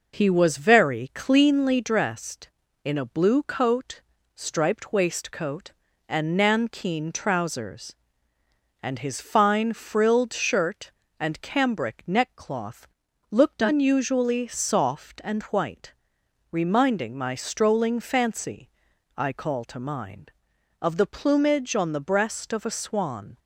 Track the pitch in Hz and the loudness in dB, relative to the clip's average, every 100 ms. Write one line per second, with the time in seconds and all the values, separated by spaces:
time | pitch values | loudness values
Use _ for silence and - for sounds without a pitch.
0 | _ - 202 175 170 143 151 233 156 117 | _ 2 4 6 4 4 6 6 6 0
1 | 127 - - 269 285 277 269 254 220 220 | -8 -8 4 6 6 4 2 0 2 0
2 | 131 113 - - - _ _ _ 147 147 | 0 -4 -14 -16 -20 _ _ _ -4 -4
3 | 127 160 185 269 - - 240 240 - - | -4 0 2 2 -2 -2 0 0 -4 -20
4 | _ _ _ - - - 160 220 - 208 | _ _ _ -14 -6 0 0 -2 -2 0
5 | 175 - - - 151 143 - _ _ _ | 0 -2 -12 -8 -6 -8 -14 _ _ _
6 | _ 156 156 180 208 220 233 - 185 160 | _ -2 0 2 4 2 0 -4 -6 -4
7 | 160 - 220 180 170 - 107 - - - | -6 -4 -2 0 -2 -6 -10 -12 -18 -20
8 | _ _ _ _ _ _ _ _ 120 131 | _ _ _ _ _ _ _ _ -10 -8
9 | 143 127 - 220 208 208 226 214 - 214 | -8 -10 0 4 4 2 -2 -6 -4 0
10 | 220 240 247 - - 214 165 - - _ | 4 2 0 -4 0 0 0 -4 -20 _
11 | _ _ 156 156 - 285 262 202 117 - | _ _ -6 -6 -4 -2 0 -2 -6 -6
12 | - 202 254 - - 131 104 - - _ | -2 0 0 -6 -10 -8 -8 -14 -20 _
13 | _ _ _ 208 302 - 214 294 269 269 | _ _ _ 4 4 4 0 2 2 2
14 | 240 262 240 240 240 - - 202 135 143 | 0 0 0 -2 -4 -6 0 2 0 -2
15 | - - 185 214 - 208 143 82 - _ | -14 -14 -6 -6 -2 -2 -2 -8 -20 _
16 | _ _ _ _ _ 165 170 214 269 202 | _ _ _ _ _ -2 0 2 2 0
17 | 113 131 127 131 - - 214 220 233 233 | -6 -6 -6 -6 -8 0 2 4 0 -2
18 | - 262 240 - - 104 127 _ _ _ | -2 0 0 -4 -10 -12 -18 _ _ _
19 | _ - 135 131 160 135 117 - 131 143 | _ -6 -4 -4 -4 -4 -6 -10 -8 -8
20 | 98 - - _ _ _ _ _ 170 165 | -10 -14 -20 _ _ _ _ _ -4 0
21 | 208 - 294 294 294 294 254 220 170 151 | -2 0 2 4 4 0 0 -2 0 -2
22 | 143 196 214 - - 220 226 - - 208 | 0 0 0 -6 -6 -6 -4 -8 -6 -4
23 | 165 113 104 - | -4 -6 -12 -20